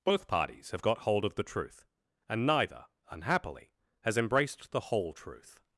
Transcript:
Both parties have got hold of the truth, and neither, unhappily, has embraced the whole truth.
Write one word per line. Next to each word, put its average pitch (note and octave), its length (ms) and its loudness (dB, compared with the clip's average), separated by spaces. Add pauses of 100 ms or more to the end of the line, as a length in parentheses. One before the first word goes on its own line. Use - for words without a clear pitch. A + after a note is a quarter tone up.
Both F#3+ 240 2
parties - 440 -2
have G#2 100 -6
got A2 180 4
hold G#2 240 2
of G#2 120 -2
the G#2 80 -2
truth, - 420 -6 (420)
and A2+ 180 -2
neither, C3 400 2 (260)
unhappily, E2 640 -4 (280)
has A2 160 0
embraced B2+ 540 0
the C3 80 -2
whole F#2 340 -2
truth. - 500 -18 (160)